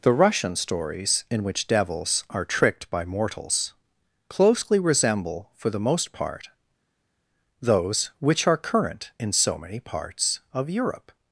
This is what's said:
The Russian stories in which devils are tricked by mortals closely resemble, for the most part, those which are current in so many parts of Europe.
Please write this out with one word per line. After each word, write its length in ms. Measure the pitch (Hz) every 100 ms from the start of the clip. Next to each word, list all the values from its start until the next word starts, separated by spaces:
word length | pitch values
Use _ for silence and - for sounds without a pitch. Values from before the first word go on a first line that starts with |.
The 100 | 127
Russian 420 | 123 196 - 92
stories 680 | 87 - 87 78 85 98 - -
in 140 | 117
which 240 | 98 - -
devils 560 | 110 90 80 82 - -
are 140 | 101
tricked 440 | 87 - 120 - -
by 160 | 87
mortals 680 | 87 95 107 - - - - _ _ _ _ _ _
closely 500 | - 196 233 - 202
resemble, 680 | 175 147 120 104 85 82 - _
for 140 | 113
the 100 | 101
most 340 | 110 170 -
part, 340 | - 76 - - _ _ _ _ _ _ _ _ _ _ _
those 520 | 117 101 90 107 - _
which 280 | 139 160 -
are 80 | 160
current 560 | - 226 95 - - -
in 140 | 107
so 240 | - - 80
many 220 | 82 110
parts 600 | - 78 78 - - - _
of 160 | 131 143
Europe. 440 | 202 254 - _ _ _